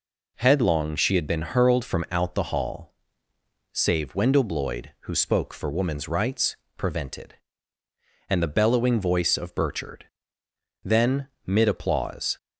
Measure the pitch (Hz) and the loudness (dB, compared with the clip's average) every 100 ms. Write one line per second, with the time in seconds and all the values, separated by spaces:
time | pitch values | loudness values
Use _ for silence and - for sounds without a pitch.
0 | _ _ _ _ 127 143 104 80 76 78 | _ _ _ _ 2 4 4 2 0 -2
1 | - 95 76 82 82 123 127 123 117 90 | 0 0 0 -4 0 2 4 2 0 -4
2 | - 87 87 - 82 76 62 53 - _ | -2 -2 -2 -2 -2 -2 -2 -6 -14 _
3 | _ _ _ _ _ _ _ - - 82 | _ _ _ _ _ _ _ -4 0 0
4 | 71 95 117 139 113 78 67 60 - _ | -2 0 2 2 2 -2 -2 -4 -10 _
5 | - 82 - 104 - - 76 85 90 73 | -6 -4 0 0 0 -6 -4 -2 -2 -4
6 | - 85 113 135 - - _ - 92 78 | -4 -2 -2 -2 -6 -6 _ -6 -4 -2
7 | 69 - - - _ _ _ _ _ _ | -6 -10 -16 -20 _ _ _ _ _ _
8 | _ _ _ 92 85 76 107 120 123 117 | _ _ _ 0 2 2 2 2 2 2
9 | 90 90 85 - - - 78 - - - | 2 2 0 -2 -4 -2 -2 -2 -10 -16
10 | - _ _ _ _ _ _ _ 92 110 | -20 _ _ _ _ _ _ _ 2 2
11 | 120 139 135 _ - 101 110 95 95 71 | 4 0 -4 _ 0 2 2 2 0 0
12 | 53 50 - - _ | -2 -6 -6 -6 _